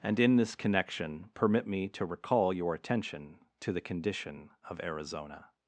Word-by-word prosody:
And 105 Hz, +2 st, +1 dB
in 120 Hz, +1 st, +8 dB
this 115 Hz, -2 st, +4 dB
connection 95 Hz, -3 st, -1 dB
permit 115 Hz, +3 st, +3 dB
me 95 Hz, -1 st, -2 dB
to 105 Hz, -, -4 dB
recall 95 Hz, -, +2 dB
your 85 Hz, -2 st, -1 dB
attention 75 Hz, -2 st, -4 dB, 0.2 s
to -, -, -2 dB
the -, -, -3 dB
condition 90 Hz, -5 st, -5 dB, 0.2 s
of -, -, -10 dB
Arizona. 75 Hz, -2 st, -8 dB
95 Hz, 160 wpm, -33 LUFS, 75-105 Hz, 0.2 s, in